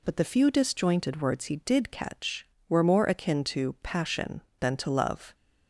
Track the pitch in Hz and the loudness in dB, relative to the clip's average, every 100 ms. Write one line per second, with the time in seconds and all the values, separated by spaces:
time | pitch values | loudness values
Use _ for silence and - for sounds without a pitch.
0 | - 165 160 247 285 277 262 - 180 175 | -4 -2 0 4 4 4 0 0 2 2
1 | - 156 139 139 - 151 - 262 220 - | -2 -2 -2 -2 -6 -8 0 0 0 -8
2 | - - - - - _ _ 165 170 190 | -8 -8 -8 -10 -14 _ _ 4 6 4
3 | 220 180 - 147 135 139 131 - - 175 | 4 0 0 0 0 -2 -4 -6 -6 -4
4 | - - - - _ _ 127 135 - 135 | -4 -4 -6 -8 _ _ -2 -2 -2 0
5 | - - - _ _ _ | 0 -2 -12 _ _ _